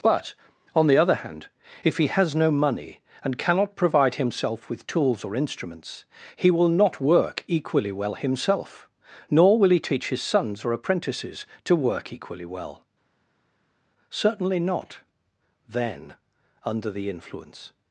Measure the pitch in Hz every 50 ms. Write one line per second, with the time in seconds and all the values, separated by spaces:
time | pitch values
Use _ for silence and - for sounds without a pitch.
0 | - 226 175 90 - - - _ _ - _ _ _ _ _ 165 160 151 135 143
1 | 170 185 151 - - 95 78 78 - - _ _ _ - - - - 160 - -
2 | 156 131 - 190 190 160 139 156 160 160 151 143 147 143 117 80 73 69 - _
3 | _ _ _ - - 139 127 - - - 170 185 202 196 _ - 180 165 151 147
4 | 139 131 - - 135 123 - - - 117 113 - - - 120 - - - - 170
5 | 143 135 120 107 - 98 101 123 147 139 - - - 87 82 82 - - - -
6 | - _ _ - - - - - - 180 175 165 175 170 170 175 208 185 - -
7 | 135 143 170 160 95 76 - - - - 170 156 - - - 147 107 101 98 98
8 | 101 104 101 - - 131 131 127 - - 196 - 76 - - - - _ _ _
9 | _ - - - - _ 151 151 175 190 214 233 202 185 180 165 - - 151 127
10 | - - 131 123 - - - 202 151 107 101 101 - 120 117 120 - - 190 180
11 | - - 123 - - 90 80 - - _ - - _ - 175 160 135 120 101 -
12 | - - - - - - 90 85 87 85 90 90 85 76 71 - _ _ _ _
13 | _ _ _ _ _ _ _ _ _ _ _ _ _ _ _ _ _ _ _ _
14 | _ _ - - - 214 220 - 180 185 190 175 170 185 185 - - _ - -
15 | _ _ _ _ _ _ _ _ _ _ _ _ _ - 110 120 120 113 87 71
16 | 73 71 - _ _ _ _ _ _ _ _ _ _ 117 110 113 104 110 95 101
17 | 98 101 92 82 - - - 87 78 73 - - - - _ _ _ _